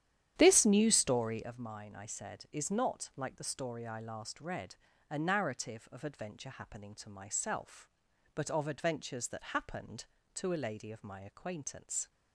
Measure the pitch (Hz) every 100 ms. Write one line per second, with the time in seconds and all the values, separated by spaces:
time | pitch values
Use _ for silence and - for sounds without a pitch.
0 | _ _ _ - 330 370 220 202 220 -
1 | - 123 113 113 - 120 117 107 104 101
2 | 101 - 101 98 - 151 143 202 247 -
3 | - - 131 - 143 - 131 117 117 110
4 | 113 110 104 - 160 175 92 - _ _
5 | _ 151 165 202 170 123 - 110 - 127
6 | 151 - 107 98 131 - 104 107 101 104
7 | - 98 202 - 220 202 - - - _
8 | _ _ _ - 147 160 147 143 170 156
9 | - 123 - - - - - 107 104 110
10 | - _ _ - 185 170 117 107 110 110
11 | 104 95 98 - - 175 135 - - -
12 | - _ _